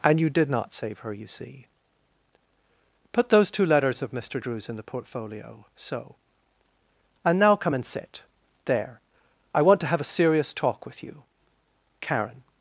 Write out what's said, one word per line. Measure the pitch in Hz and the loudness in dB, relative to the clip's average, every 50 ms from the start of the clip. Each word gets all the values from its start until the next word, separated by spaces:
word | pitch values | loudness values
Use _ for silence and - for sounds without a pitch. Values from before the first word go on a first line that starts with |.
| - | 4
And | 151 156 160 | 4 4 4
you | 160 160 | 2 2
did | 139 170 156 139 | 2 2 2 2
not | 139 117 - - - | 0 -2 -2 -4 -10
save | - - 107 107 - | -8 -8 -8 -10 -10
her, | - 113 104 | -10 -10 -10
you | 101 107 | -10 -12
see. | 104 - - - 120 135 131 120 _ _ _ _ _ _ _ _ _ _ _ _ _ _ _ _ _ _ _ _ _ _ _ _ _ _ _ _ _ - | -14 -14 -14 -14 -14 -16 -20 -20 _ _ _ _ _ _ _ _ _ _ _ _ _ _ _ _ _ _ _ _ _ _ _ _ _ _ _ _ _ -2
Put | - 247 - | -2 2 6
those | 233 214 202 - | 6 6 6 4
two | - - 196 | 0 0 2
letters | 165 151 147 139 135 123 - | 4 4 4 4 2 -2 -2
of | 135 110 123 | -6 -6 -6
Mister | 123 113 - - | -8 -8 -6 -8
Drew's | 131 113 127 117 110 - - | -6 -6 -6 -8 -8 -8 -10
in | 113 | -12
the | 107 | -12
portfolio; | 107 - - 127 113 - - 127 110 107 107 104 117 113 113 113 107 _ _ | -12 -10 -10 -10 -10 -8 -10 -10 -10 -8 -12 -14 -14 -16 -18 -20 -20 _ _
so. | - - - 139 117 120 - - _ _ _ _ _ _ _ _ _ _ _ _ _ _ _ _ _ _ _ _ _ _ | -18 -10 -8 -8 -8 -8 -12 -20 _ _ _ _ _ _ _ _ _ _ _ _ _ _ _ _ _ _ _ _ _ _
And | 175 170 | 0 4
now | 185 208 214 208 | 6 6 4 4
come | 202 - 180 143 | 4 0 -2 -2
and | 127 123 | -2 -4
sit, | - - - - _ - - - _ _ _ _ _ _ _ _ | -6 -6 -8 -10 _ -18 -18 -18 _ _ _ _ _ _ _ _
there. | - 131 110 101 131 117 _ _ _ _ _ _ _ _ _ _ _ - | 0 0 0 0 -4 -12 _ _ _ _ _ _ _ _ _ _ _ 0
I | 147 147 | 4 6
want | 185 202 - | 6 6 6
to | - | 4
have | 127 175 147 | -2 -2 -2
a | 135 - - | -2 -4 0
serious | - 170 165 160 156 143 - - | 2 2 4 4 2 0 -2 -6
talk | - - 127 - - - | -2 -2 -2 -2 -4 -14
with | - - - - | -18 -16 -16 -16
you, | - - 151 _ _ _ _ _ _ _ _ _ _ _ _ _ _ _ _ | -16 -16 -18 _ _ _ _ _ _ _ _ _ _ _ _ _ _ _ _
Karen." | - - 147 117 104 113 120 131 _ _ _ _ | -6 -4 -2 -2 -2 -4 -8 -20 _ _ _ _